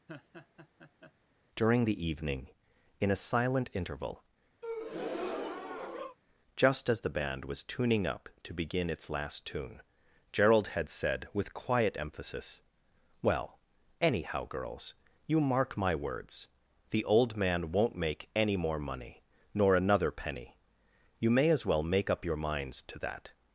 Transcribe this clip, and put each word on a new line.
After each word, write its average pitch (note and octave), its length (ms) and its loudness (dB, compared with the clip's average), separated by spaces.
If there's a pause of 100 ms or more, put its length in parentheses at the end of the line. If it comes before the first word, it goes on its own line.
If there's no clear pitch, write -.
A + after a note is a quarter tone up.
(1500)
During A#2 300 6
the E2+ 220 0
evening, D2 420 -2 (500)
in G2 120 2
a F#2+ 60 4
silent B2+ 580 0
interval, C#2 480 -6 (2250)
just - 320 2
as A2+ 140 0
the F2+ 80 -4
band C#2 340 -6
was C#2 180 -6
tuning A2+ 440 0
up - 240 -6 (140)
to F2+ 100 -12
begin E2+ 360 -2
its - 200 -6
last D2 340 -6
tune, - 380 -10 (500)
Gerald G#2+ 360 4
had D#2+ 200 -4
said C2+ 460 -2
with G2+ 180 -2
quiet A#2+ 460 0
emphasis, - 640 -8 (600)
"Well, - 380 0 (400)
anyhow, E2 460 0
girls, A#1+ 480 -8 (320)
you D#3 160 4
mark C3 340 2
my F#2 180 2
words C2+ 540 -6 (420)
the G#2+ 140 0
old A2+ 320 6
man F2 340 0
won't G2+ 260 2
make D#2+ 400 -4
any G#2+ 200 2
more D#2+ 220 0
money. C2+ 460 -8 (320)
Nor G2 180 6
another F#2 380 4
penny. C2 440 -8 (640)
You A2+ 140 2
may C#3 180 4
as D3+ 160 2
well D#2+ 160 4
make F#2+ 300 2
up - 120 -2
your E2 120 0
minds D2+ 480 -4
to - 160 -14
that." - 320 -10 (240)